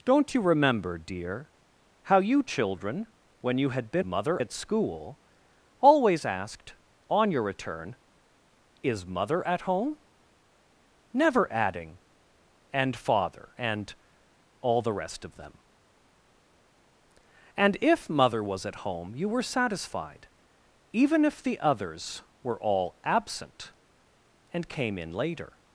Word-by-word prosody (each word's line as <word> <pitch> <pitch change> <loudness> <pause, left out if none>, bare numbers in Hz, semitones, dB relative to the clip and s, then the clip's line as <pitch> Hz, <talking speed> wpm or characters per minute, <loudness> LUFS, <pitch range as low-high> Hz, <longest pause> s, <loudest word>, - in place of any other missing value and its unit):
Don't 280 +2 +4
you 260 - +3
remember, 135 - +3
dear, 90 +2 -9 0.5
how 195 - +6
you 240 +10 +4
children, 105 - -3 0.3
when 125 0 0
you 140 +1 +2
had 125 -3 -5
been 180 +2 +1
mother 170 -1 -1
at - - -4
school, 215 0 -3 0.6
always 250 - +8
asked, 95 +3 -6 0.3
on 205 +4 +4
your 120 - +1
return,' 100 -2 -7 0.9
Is 100 -5 -2
mother 150 - -2
at 175 0 0
home?' 205 +12 -1 1.2
never 300 -3 +4
adding,' 85 -8 -2 0.7
and 130 -2 +1
father 120 - -1
and 105 -4 -4 0.7
all 120 -1 +2
the 115 -1 -1
rest 100 - -8
of - - -15
them. - - -19 1.9
And 200 -1 +5
if 325 +5 +4
mother 130 -8 +4
was 100 -1 -5
at 105 - -8
home 90 +1 -7
you 190 +9 -2
were 250 +3 0
satisfied, 250 +2 -3 0.6
even 300 +6 +5
if 300 - 0
the 245 -6 -2
others 90 - -2 0.2
were - - -4
all 95 -5 -1
absent, - - -2 0.8
and 170 -1 -4
came 115 -10 -3
in 80 -2 -9
later." 155 - -6
140 Hz, 125 wpm, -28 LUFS, -, 1.9 s, always